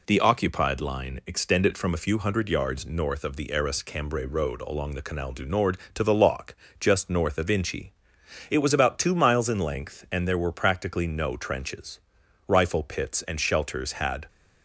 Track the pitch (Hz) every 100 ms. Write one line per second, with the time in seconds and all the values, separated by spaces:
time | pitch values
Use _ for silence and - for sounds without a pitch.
0 | - 101 107 117 90 - 69 64 71 65
1 | 65 65 - 90 - 92 95 - 92 87
2 | - 104 101 107 101 78 67 67 60 82
3 | 76 67 76 67 - 76 73 65 - 78
4 | 73 71 65 78 71 60 - 73 73 67
5 | - 76 67 67 67 101 98 92 - -
6 | 107 104 101 - - - - - 107 98
7 | - 87 80 73 85 104 87 - - _
8 | _ _ - - - 151 143 139 131 -
9 | 175 180 135 120 113 107 78 69 71 -
10 | - 90 90 90 87 - 98 92 98 -
11 | 85 78 73 64 - 67 65 - - -
12 | _ _ _ _ - 95 92 82 73 -
13 | 64 - - 78 - 78 73 67 65 -
14 | 69 65 - _ _ _